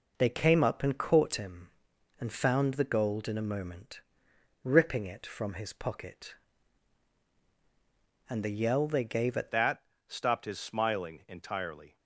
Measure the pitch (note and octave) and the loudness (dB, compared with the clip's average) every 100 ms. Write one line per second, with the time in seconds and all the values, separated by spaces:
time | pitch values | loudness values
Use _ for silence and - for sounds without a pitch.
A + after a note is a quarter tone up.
0 | _ _ A#2 - D#3+ E3 B2 - C#3+ C3 | _ _ 2 4 4 6 4 2 -2 -2
1 | - E3 D3 - G2 F2+ F#2 _ _ _ | 6 6 6 -4 -8 -14 -18 _ _ _
2 | _ _ A#2 - C3 B2+ C#3 C3+ C3 A2 | _ _ -8 0 2 4 2 0 0 2
3 | G#2+ G#2+ A2 G#2+ G#2+ G2+ F2+ F2 A2 - | 2 -2 -4 -4 -2 -4 -6 -10 -16 -20
4 | _ _ _ _ _ _ C3 D3 D#3+ B2 | _ _ _ _ _ _ 4 4 4 -4
5 | G2 G2+ - - G#2 F2+ G#2+ - B2+ - | -6 -10 -14 -6 -6 -6 -10 -6 -6 -6
6 | F2+ - - - _ _ _ _ _ _ | -14 -14 -20 -20 _ _ _ _ _ _
7 | _ _ _ _ _ _ _ _ _ _ | _ _ _ _ _ _ _ _ _ _
8 | _ _ - A#2 G#2 G#2 A2+ C3+ D3+ D3+ | _ _ -8 -4 -4 -2 0 0 0 -2
9 | A2+ A#2 B2 A#2+ - A2+ A#2+ D3 _ _ | -2 -2 0 -2 -2 0 0 -2 _ _
10 | _ - B2+ A#2 G#2+ F#2+ - A2 A2+ G#2 | _ -4 -2 -2 -4 -8 -6 -2 0 0
11 | E2+ D#2+ - F2+ - G2 F2 D2+ D2+ _ | -4 -12 -16 -16 -8 -6 -6 -10 -18 _